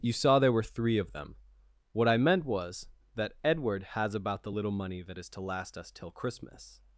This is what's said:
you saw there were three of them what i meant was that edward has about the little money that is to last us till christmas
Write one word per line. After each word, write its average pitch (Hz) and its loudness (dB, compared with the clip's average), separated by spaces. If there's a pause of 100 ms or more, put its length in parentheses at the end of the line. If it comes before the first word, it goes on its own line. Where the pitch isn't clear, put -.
you 117 0
saw 139 6
there 135 6
were 113 2
three 117 0
of 101 -2
them 73 -12 (580)
what 113 4
i 117 6
meant 165 4
was 92 -4 (280)
that 107 -4 (100)
edward 127 0
has 107 -2
about 101 -2
the 107 -8
little 104 -2
money 95 -4
that 90 -12
is 87 -14
to 95 -12
last 92 -6
us 87 -14
till 85 -14
christmas - -10 (160)